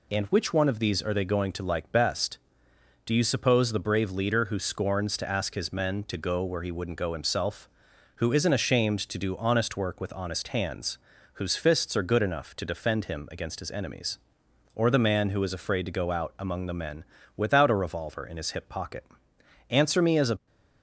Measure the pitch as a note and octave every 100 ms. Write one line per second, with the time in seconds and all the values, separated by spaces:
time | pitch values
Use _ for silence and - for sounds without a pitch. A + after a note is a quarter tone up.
0 | _ G#2 G2+ G#3 - D#3+ D3 G#2+ A2 F#2+
1 | G#2+ G2+ F#2+ G2+ G2 - F#2 E2 - A#2
2 | A2+ C#2 - - _ _ _ _ _ _
3 | - A2+ A#2 C3 C3 B2 B2 G#2+ G2 G#2+
4 | G2 F#2+ G2 A2+ G#2+ G2+ - - G2 G2
5 | G#2 - F2+ G2 - G2+ F2 F#2+ F#2+ G2
6 | G2+ E2+ F2+ F2+ F#2 F2+ F2 E2+ E2+ E2
7 | F2 E2 D2 F#2+ F#2+ - - _ _ _
8 | _ - A#2+ C#3 E3+ C3 - B2 G#2+ G#2
9 | - F2+ F#2+ F#2 A2+ A#2+ A2 - F#2 -
10 | F#2 - F2+ E2 - A#2+ F2+ B1+ - -
11 | _ - - - F#2+ - D#3+ D#3 - A2
12 | F2 A#2 G2 D#2+ - - D#2+ E2+ A2+ G2
13 | - D#2 C#2+ F2+ E2 - E2 G#2 E2+ G1+
14 | D#2 - _ _ _ _ _ - A#2 B2+
15 | A2+ G#2 G2+ G2+ F#2+ F#2 - F#2+ F#2 F#2
16 | F2 F2 E2 - G2 F2+ F2+ F2 D#2 D2
17 | - - - - G#2+ C#3 C#3+ G#2 F2 E2+
18 | D#2 D2 C#2 E2 D#2 E2 - F#2+ F2 -
19 | _ - _ _ _ - _ B2 D3+ F#3
20 | E3+ D#3+ B2+ G#2+ _ _ _ _